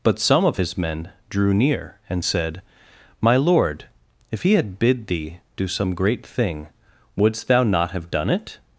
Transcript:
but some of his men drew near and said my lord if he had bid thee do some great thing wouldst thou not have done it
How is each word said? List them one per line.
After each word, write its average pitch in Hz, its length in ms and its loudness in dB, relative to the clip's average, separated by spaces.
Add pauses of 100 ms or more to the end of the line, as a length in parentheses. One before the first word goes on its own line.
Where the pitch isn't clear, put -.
but 107 160 2
some 160 260 2
of 175 120 2
his 87 220 -2
men 80 340 -4 (180)
drew 101 240 2
near 98 460 0 (100)
and 90 160 -2
said 82 400 -4 (580)
my 117 160 4
lord 131 500 2 (440)
if - 140 -8
he 196 100 2
had 107 260 0
bid 120 280 0
thee 82 320 -6 (180)
do 95 100 -2
some 92 280 -2
great 101 300 0
thing 80 420 -4 (500)
wouldst 110 300 0
thou 127 160 4
not 90 300 2
have 85 180 -8
done 80 180 -2
it 214 300 -4 (200)